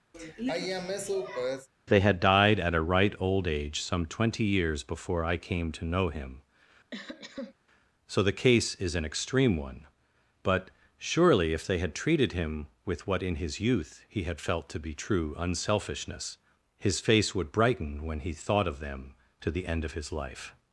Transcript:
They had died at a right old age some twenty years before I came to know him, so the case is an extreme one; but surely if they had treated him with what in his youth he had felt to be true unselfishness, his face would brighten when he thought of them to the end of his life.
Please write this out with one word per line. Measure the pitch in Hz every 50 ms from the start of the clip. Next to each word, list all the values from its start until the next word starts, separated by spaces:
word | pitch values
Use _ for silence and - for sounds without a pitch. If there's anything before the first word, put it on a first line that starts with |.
| _ _ - - 160 160 - - 233 262 - 180 180 185 190 185 180 180 196 202 196 196 196 190 185 - - 127 123 127 135 135 - _ _ _ _ -
They | 107 98
had | 95 104 95 87
died | 95 95 95 98 101 104 107 95
at | 85 85 85
a | 82
right | 80 85 90 92 101 107 - -
old | 95 95 98 98 87
age | 87 76 73 73 73 76 -
some | - - 95 87 85
twenty | 80 - - 110 117 110 - 110
years | 101 98 98 85 80 78 73
before | - - 80 - - - 92 85 82
I | 82 90 85
came | - - 95 87 85 80
to | 73 - -
know | 80 85 92 95 82
him, | 73 76 67 67 65 69 _ _ _ _ _ _ _ _ _ _ - 202 - - 330 - - - - - 247 - - _ _ _ _ _ _ _ _ _ _ -
so | - -
the | 95 101 95 -
case | - 131 120 113 - - -
is | - 98 87 80
an | 87 78
extreme | 78 - - - - - 131 139 123 92
one; | 78 71 67 - - - - _ _ _ _ _ _ _ _ _ _
but | _ 101 92 92 - - _ _ _ _ _ _
surely | - - - 156 175 180 143 98 82 80
if | 82 78 - -
they | 98 85
had | 87 82 -
treated | - - 151 165 156 123 87
him | - 92 85 78 78 76 73 - _ _ _
with | 104 85 - -
what | 101 95 92
in | 95 92 82
his | 73 87 78 - -
youth | 98 117 131 92 76 - - - - _
he | - 107 80
had | 90 82 -
felt | - - 90 82 - -
to | - 90
be | 78 82
true | 78 - - - 110 87 80 76 76 80
unselfishness, | 85 90 87 - - - 104 104 - - - - - - - - - - - _ _ _ _ _ _ _ _
his | _ - 104 - -
face | - - 113 110 101 -
would | - 98 82 73
brighten | - 104 110 123 117 - 82 73 73 73
when | 78 80 80 78
he | 69 90
thought | 78 - - - 104 104 101
of | 85 71 69
them | 76 71 69 67 65 65 - _ _ _ _ _
to | - -
the | 78 90 92 85
end | 82 82 78
of | 80
his | - 82 76 -
life. | 80 76 71 65 - - - - - _ _ _